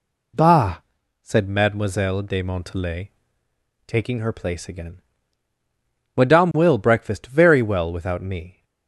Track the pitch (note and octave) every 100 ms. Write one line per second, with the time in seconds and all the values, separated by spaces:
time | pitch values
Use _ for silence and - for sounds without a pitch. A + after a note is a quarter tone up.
0 | _ _ _ - D#3+ E3 G2+ E2+ _ _
1 | _ _ - A2+ G2 G2 G#2 G#2 G#2 F#2
2 | F#2+ F#2+ G2+ F#2+ F#2 F#2 F2+ F#2+ F2+ E2+
3 | G#2 _ _ _ _ _ _ _ _ A#2
4 | G#2+ B2 A2 - F#2 F2 - F2+ E2+ F2+
5 | _ _ _ _ _ _ _ _ _ _
6 | _ - B2+ D#3+ F3+ D3+ E3+ B2+ A#2 A2+
7 | - G2+ - C3 E3+ C#3+ G#2+ F#2+ E2 F2
8 | F2 F2+ F#2+ F2+ F2 _ _ _